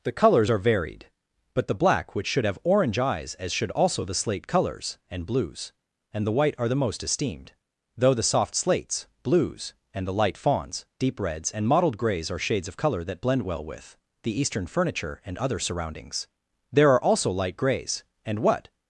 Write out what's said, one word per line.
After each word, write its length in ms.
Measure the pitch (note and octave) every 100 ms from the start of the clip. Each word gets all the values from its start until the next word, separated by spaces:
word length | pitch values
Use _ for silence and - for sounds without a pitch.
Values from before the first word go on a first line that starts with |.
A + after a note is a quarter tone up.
The 80 | -
colours 400 | - A3 D3+ G#2+
are 100 | A2
varied; 480 | G#2+ G#2 D#2 G1+ - _ _ _ _
but 120 | - -
the 80 |
black 400 | G2+ F#3 G#2+ F2
which 140 | G#2 -
should 160 | C#3+
have 120 | G#2 F#2+
orange 380 | E3+ G3+ D3 G2+
eyes, 340 | C3 F#2 C2+
as 160 | - F#2
should 220 | - G#2
also 320 | C3 F3 -
the 100 | F#2
slate 320 | F2+ - G2 -
colours, 500 | F3+ A#2 G#1+ - - _
and 160 | F#2 E2+
blues, 460 | B2 E2+ A#1+ - _ _ _ _
and 120 | G#2+
the 80 | G#2+
white 220 | A2+ D3+ -
are 120 | A#2
the 80 | C3+
most 260 | B2 -
esteemed, 480 | - - C#3 C#2 C#2 _ _ _ _ -
though 180 | B2+
the 80 | B2
soft 320 | - C3 G#2
slates, 540 | - - C3 B1 - - _
blues, 500 | B2 E3+ G2 - - _ _
and 140 | G2 F#2+
the 60 |
light 240 | F#2+ G#2 -
fawns, 500 | D3 A#2 C2+ - - _
deep 180 | B2+ B2
reds, 320 | F#2 D#2 D#2+
and 180 | A2 G#2+
mottled 300 | D#3 F3 G#2
grays 340 | A#2 F2+ D#2+
are 80 | F2
shades 300 | - G#2+ F2+
of 80 | -
colour 260 | D#3 G2
that 180 | E2+ F#2
blend 180 | B2+ C3
well 240 | F#2 D#2
with 320 | D#2 B1 - - _ _
the 200 | A#2+ G#2+
Eastern 280 | C#3+ A2 F2
furniture 540 | F3 F3 - D#2 C#2+
and 120 | - F2+
other 220 | C3 F#2+
surroundings. 680 | - F2 D#2+ D#2+ - - - _ _ _ _
There 180 | B2 D3
are 100 | B2+
also 300 | F3 G#3+ -
light 240 | F#2 F#2
grays, 480 | F2 C3 G#2 - - _ _
and 140 | - G#2+
what 280 | B2 C#3 - _